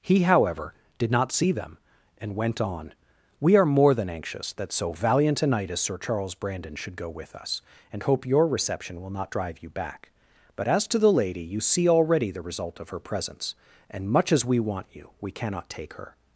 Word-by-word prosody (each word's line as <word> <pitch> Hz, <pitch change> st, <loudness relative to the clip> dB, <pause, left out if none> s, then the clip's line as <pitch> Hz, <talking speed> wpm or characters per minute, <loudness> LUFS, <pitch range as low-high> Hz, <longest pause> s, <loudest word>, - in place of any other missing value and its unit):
He, 190 Hz, 0 st, +4 dB
however, 90 Hz, -, +3 dB, 0.2 s
did 115 Hz, -1 st, -1 dB
not 130 Hz, +1 st, +2 dB
see 180 Hz, +3 st, +4 dB
them, -, -, -7 dB, 0.4 s
and 105 Hz, -2 st, -9 dB
went 115 Hz, +3 st, -2 dB
on: 90 Hz, -8 st, -5 dB, 0.4 s
"We 170 Hz, +8 st, +6 dB
are 195 Hz, -3 st, +7 dB
more 140 Hz, 0 st, +6 dB
than 110 Hz, -7 st, -3 dB
anxious 80 Hz, -3 st, -7 dB
that -, -, -8 dB
so 85 Hz, -, +1 dB
valiant 135 Hz, -, +2 dB
a -, -, +3 dB
knight 105 Hz, -9 st, 0 dB
as 90 Hz, 0 st, -1 dB
Sir 95 Hz, 0 st, -1 dB
Charles 95 Hz, -2 st, -4 dB
Brandon 95 Hz, -5 st, -8 dB
should 90 Hz, +4 st, -9 dB
go 85 Hz, -1 st, -8 dB
with 80 Hz, -1 st, -13 dB
us, -, -, -5 dB, 0.3 s
and 105 Hz, -, -9 dB
hope 135 Hz, -1 st, +1 dB
your 150 Hz, +6 st, +4 dB
reception 90 Hz, -, -3 dB
will 95 Hz, -, -12 dB
not 95 Hz, -1 st, -7 dB
drive -, -, -6 dB
you -, -, -15 dB
back, -, -, -9 dB, 0.4 s
but -, -, -5 dB
as 205 Hz, +3 st, +3 dB
to 230 Hz, +1 st, +1 dB
the 215 Hz, -1 st, +7 dB
lady 90 Hz, -, 0 dB
you 95 Hz, +6 st, -6 dB
see 175 Hz, +10 st, +4 dB
already 165 Hz, -, +4 dB
the 95 Hz, -1 st, -9 dB
result 85 Hz, 0 st, -8 dB
of -, -, -13 dB
her -, -, -8 dB
presence, -, -, -5 dB, 0.3 s
and 100 Hz, 0 st, -7 dB
much 175 Hz, +9 st, +3 dB
as 145 Hz, -7 st, +4 dB
we 125 Hz, -1 st, +2 dB
want 105 Hz, -5 st, -3 dB
you, -, -, -20 dB
we 100 Hz, -1 st, -8 dB
cannot 100 Hz, -4 st, -7 dB
take -, -, -12 dB
her. -, -, -15 dB
110 Hz, 215 wpm, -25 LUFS, 90-145 Hz, 0.4 s, are